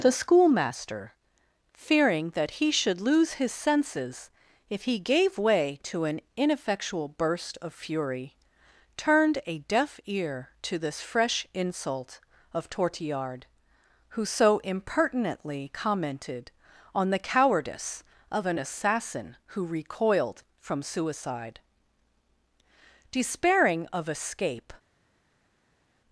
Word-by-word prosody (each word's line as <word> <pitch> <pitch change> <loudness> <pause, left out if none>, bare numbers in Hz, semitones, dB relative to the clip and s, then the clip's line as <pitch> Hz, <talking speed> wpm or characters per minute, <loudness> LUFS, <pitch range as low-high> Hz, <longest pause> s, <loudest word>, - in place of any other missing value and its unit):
The 255 - +7
Schoolmaster, 345 +3 +4 0.6
fearing 265 - +3
that 155 -3 -1
he 305 0 +1
should 200 -10 +3
lose 305 +9 +4
his 255 -5 -1
senses 260 - -1 0.4
if 205 0 -7
he 250 -2 +1
gave 310 - +3
way 200 -10 +3
to 165 -3 -3
an 155 0 -3
ineffectual 220 - 0
burst 165 +4 -3
of 170 -2 -9
fury, 140 -5 -5 0.6
turned 310 -2 +4
a 165 -2 -6
deaf 230 - 0
ear 160 -11 -4
to 175 - -3
this 155 -1 -5
fresh 230 0 +1
insult 165 -8 -5 0.3
of 165 -1 -5
Tortillard, 150 -8 -4 0.6
who 220 -2 -4
so 210 0 +5
impertinently 190 - -2
commented 145 - -4 0.5
on 190 -1 +2
the 195 - +2
cowardice 260 +7 +2 0.3
of 210 -2 -2
an 175 -2 0
assassin 205 +11 -2
who 195 - -5
recoiled 175 +6 0 0.2
from 155 -3 -5
suicide. 135 - -6 1.5
Despairing 260 - +3
of 170 -3 -4
escape 150 - -4
185 Hz, 105 wpm, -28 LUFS, 155-250 Hz, 1.5 s, The